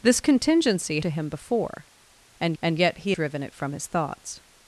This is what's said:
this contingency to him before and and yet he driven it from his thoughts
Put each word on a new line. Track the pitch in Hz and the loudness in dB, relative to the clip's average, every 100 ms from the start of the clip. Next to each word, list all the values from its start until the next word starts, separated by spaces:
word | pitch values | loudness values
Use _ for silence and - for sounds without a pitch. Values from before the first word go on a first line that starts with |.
this | 226 247 | 4 4
contingency | - 262 - 330 285 185 - 151 | 4 4 4 4 4 0 -2 -2
to | 165 | -2
him | 156 151 | -4 -6
before | 147 - 233 170 - - _ _ _ _ _ | -8 -4 -2 -2 -8 -18 _ _ _ _ _
and | 170 160 | -4 -2
and | 165 165 | -2 2
yet | 180 - | 2 0
he | 185 | -4
driven | 180 151 143 | -2 -2 -4
it | 139 | -10
from | - 139 | -8 -8
his | 147 - | -6 -4
thoughts | 175 151 - - - _ _ | -4 -4 -8 -14 -18 _ _